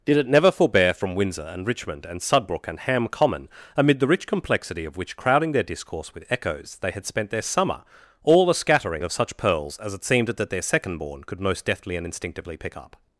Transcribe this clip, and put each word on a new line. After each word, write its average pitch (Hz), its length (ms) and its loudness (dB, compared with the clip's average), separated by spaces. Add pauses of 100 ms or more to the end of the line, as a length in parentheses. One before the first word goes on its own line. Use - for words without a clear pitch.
Did 143 140 4
it 143 100 2
never 151 240 8
forbear 101 440 4
from 95 180 -2
Windsor 90 320 -2
and 90 220 -8
Richmond 82 400 -6
and 90 140 -10
Sudbrook 98 460 0
and 82 120 -10
Ham 123 280 0
Common, 92 420 0 (280)
amid 143 220 4
the 131 80 2
rich 165 180 0
complexity 104 580 -4
of 76 140 -10
which, 90 180 -8
crowding 151 360 2
their 131 100 2
discourse 85 540 -8
with 82 120 -18
echoes, 78 540 -4
they 95 100 -2
had 98 140 -12
spent 107 240 -6
their 113 140 -4
summer? 175 400 -2 (400)
all 175 280 6
a 160 40 4
scattering 87 480 0
of 85 120 -4
such - 240 -2
pearls 80 420 0
as 104 140 -8
it 95 100 -12
seemed 123 240 2
that 110 220 -4
their 92 120 -4
second 95 380 -2
born 71 260 -10
could - 160 -10
most 95 240 -2
deftly 95 320 -4
and 85 80 -4
instinctively 85 540 -10
pick - 180 -10
up. - 220 -18 (240)